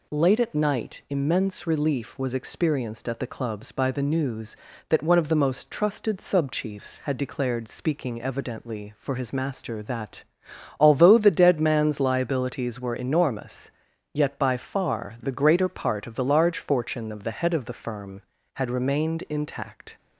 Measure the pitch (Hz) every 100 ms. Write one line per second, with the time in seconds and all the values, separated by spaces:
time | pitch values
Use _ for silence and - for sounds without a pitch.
0 | _ 151 170 214 233 151 151 135 110 -
1 | _ 139 143 180 190 - - 156 151 135
2 | 110 - 131 127 - - 165 143 117 110
3 | - 117 120 - 123 107 - - 131 131
4 | 143 165 139 110 110 - - - _ 156
5 | 160 175 151 156 139 123 - - 208 -
6 | 220 196 - - 139 - 110 104 - -
7 | - 135 139 - 131 120 113 - - 143
8 | 127 117 120 131 135 113 117 107 104 -
9 | - 127 123 131 135 131 - 110 107 120
10 | 107 - - _ - - - - 151 139
11 | 170 226 208 170 180 156 156 151 151 147
12 | 135 127 127 135 127 - 123 117 123 120
13 | 127 156 160 107 - - - _ _ _
14 | _ 143 143 _ 135 127 - 196 175 107
15 | 101 117 127 120 147 175 185 - 135 104
16 | 117 113 127 147 170 165 - 135 117 127
17 | 110 107 107 - 170 165 117 - - 107
18 | 98 98 _ _ _ - 123 123 131 143
19 | 160 160 - 151 151 - 110 - - -
20 | _